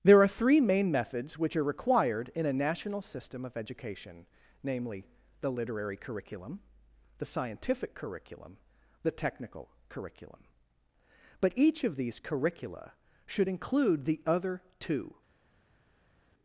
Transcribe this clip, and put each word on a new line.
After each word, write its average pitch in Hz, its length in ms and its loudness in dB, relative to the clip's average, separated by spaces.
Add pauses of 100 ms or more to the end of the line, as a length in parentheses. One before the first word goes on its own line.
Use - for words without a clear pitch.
There 202 180 12
are 196 60 8
three 254 320 4
main 196 320 4
methods 131 460 -2
which 160 180 0
are 156 80 2
required 139 720 0
in 160 140 -2
a 139 60 2
national 175 500 -2
system 127 420 -10
of 123 100 -12
education, 104 720 -10 (380)
namely, 120 420 -4 (360)
the 139 100 -2
literary 110 440 -4
curriculum, 104 640 -10 (600)
the 147 60 -4
scientific 139 680 -4
curriculum, 92 640 -12 (460)
the 165 80 0
technical 123 580 -8 (200)
curriculum. - 540 -12 (960)
But 190 160 4
each 294 280 4
of 170 140 0
these 120 220 -4
curricula 135 760 -4 (320)
should 190 240 0
include 185 580 0
the 156 200 -2
other 180 360 -2 (180)
two. - 360 -4 (1300)